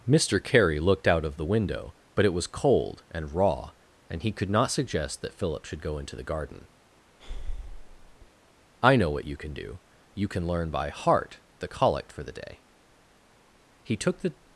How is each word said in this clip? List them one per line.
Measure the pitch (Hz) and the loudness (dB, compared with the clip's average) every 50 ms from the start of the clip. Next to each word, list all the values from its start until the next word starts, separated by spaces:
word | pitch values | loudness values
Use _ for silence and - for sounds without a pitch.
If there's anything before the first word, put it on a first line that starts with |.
| - | 4
Mister | 117 135 165 - - 104 92 | 4 4 4 4 2 0 0
Carey | - - - 120 101 82 76 76 | 2 6 6 6 6 6 4 2
looked | 80 95 95 - - | 4 4 2 4 4
out | 101 87 82 76 | 4 4 4 2
of | 78 73 | -4 -4
the | 80 78 | -4 -2
window, | 78 104 113 104 80 67 50 - - - _ _ _ _ | 0 0 0 0 -2 -4 -6 -8 -12 -16 _ _ _ _
but | - 98 | 2 2
it | 101 87 | 2 2
was | 90 - | 0 -4
cold | - - - - 143 117 82 57 50 - - _ _ | -6 -6 0 4 4 4 4 2 -2 -8 -14 _ _
and | - 82 78 73 | -8 -8 -8 -6
raw, | 73 87 98 95 71 62 - - - _ _ _ _ _ _ _ | 0 2 2 2 2 0 -6 -14 -16 _ _ _ _ _ _ _
and | - 82 | -8 -4
he | - 110 | -4 -4
could | 104 - 104 95 | -2 -2 -4 0
not | 101 110 127 - | 2 2 2 2
suggest | - - 135 - - 82 73 69 - - | 0 -4 -4 -2 -4 -4 -4 -4 -8 -10
that | - - - | -10 -12 -6
Philip | - 98 85 73 - - | -4 -4 -4 -4 -6 -8
should | - 92 76 | -10 -10 -8
go | - 82 76 73 | -6 -6 -6 -6
into | 67 - - | -8 -10 -12
the | - | -12
garden. | 73 - 78 78 76 - - - - - _ _ _ _ _ _ _ _ _ _ - - - - - - - - - - - - - - - - - - - _ - _ _ _ _ _ _ _ _ _ _ _ | -8 -6 -6 -6 -6 -8 -12 -20 -20 -20 _ _ _ _ _ _ _ _ _ _ -12 -10 -10 -6 -6 -6 -6 -6 -8 -12 -12 -14 -14 -16 -18 -20 -20 -20 -20 _ -20 _ _ _ _ _ _ _ _ _ _ _
"I | - 123 139 | 6 6 6
know | 123 92 78 | 6 4 2
what | 73 69 - | 0 -4 -6
you | - 69 | -8 -10
can | - - 78 71 | -8 -10 -10 -10
do. | - 50 50 - - _ _ _ _ _ _ _ | -10 -10 -12 -14 -16 _ _ _ _ _ _ _
You | 95 101 | -4 -4
can | 98 - 98 85 | -2 -2 -4 -2
learn | 85 87 85 85 80 | 0 -2 -2 -2 -2
by | 73 67 71 73 | -2 -4 -4 -4
heart | - - - 170 151 - - - - - _ _ _ _ | -8 -2 2 4 4 4 2 -4 -16 -20 _ _ _ _
the | - | -12
collect | - - - 135 113 82 65 - - | -12 -2 2 2 2 2 0 -6 -8
for | - - 71 | -12 -12 -12
the | 60 | -12
day." | - - - - - - _ _ _ _ _ _ _ _ _ _ _ _ _ _ _ _ _ _ _ _ _ _ _ _ _ | -12 -14 -14 -14 -16 -20 _ _ _ _ _ _ _ _ _ _ _ _ _ _ _ _ _ _ _ _ _ _ _ _ _
He | - 110 | -6 -4
took | - - 180 180 - | 0 0 -2 -2 -2
the | - 175 - _ _ _ _ | -6 -6 -6 _ _ _ _